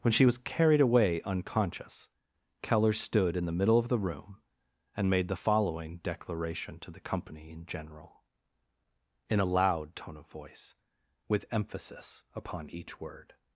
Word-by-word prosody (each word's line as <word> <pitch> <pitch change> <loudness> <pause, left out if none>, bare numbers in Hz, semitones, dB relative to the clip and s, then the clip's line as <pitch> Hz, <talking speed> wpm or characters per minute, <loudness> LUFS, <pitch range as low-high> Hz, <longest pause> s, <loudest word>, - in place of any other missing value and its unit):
When 120 - +3
she 130 +4 +7
was 125 -1 +6
carried 155 +4 +4
away 115 -10 +5
unconscious, 95 -2 -4 0.5
Keller 110 -1 +3
stood 95 -5 +1
in 90 -1 -1
the 85 - -3
middle 100 +7 +4
of 120 0 +1
the 125 - +2
room, 95 +1 -6 0.6
and 95 -2 +1
made 95 -1 +2
the 95 - -2
following 85 -5 0
declaration 85 -1 -6
to - - -12
the - - -16
company 80 +1 -7
in 80 +1 -13
general, 75 -2 -12 1.1
in 105 - +2
a 100 - +3
loud 90 -4 +1
tone 80 - -11
of 75 - -19
voice, - - -13 0.5
with 105 -1 0
emphasis 110 -3 -5
upon 75 - -9
each 85 0 -11
word. - - -13
95 Hz, 155 wpm, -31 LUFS, 85-110 Hz, 1.1 s, she